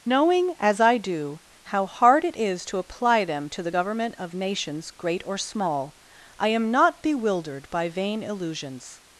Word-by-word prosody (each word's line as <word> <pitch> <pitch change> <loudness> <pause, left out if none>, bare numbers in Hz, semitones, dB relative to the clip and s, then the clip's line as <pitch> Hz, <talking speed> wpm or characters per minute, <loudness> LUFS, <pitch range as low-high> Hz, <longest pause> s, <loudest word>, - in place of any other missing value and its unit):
Knowing, 345 +8 +3
as 210 +1 +3
I 230 +2 +7
do, 160 -8 -6 0.2
how 195 -1 -1
hard 250 - +6
it 340 - -3
is 190 -6 -2
to 195 - -4
apply 230 +4 +2
them 150 -4 -5
to 170 - -7
the 170 -1 -5
government 210 +6 -2
of 180 -1 -10
nations 185 -5 -4
great 175 +2 -4
or 195 +1 -5
small 155 -10 -3 0.4
I 205 - +2
am 225 0 +1
not 335 +6 +4
bewildered 190 - -2
by 170 -1 -2
vain 200 +5 -4
illusions. 160 -10 -8
195 Hz, 170 wpm, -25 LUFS, 170-230 Hz, 0.4 s, I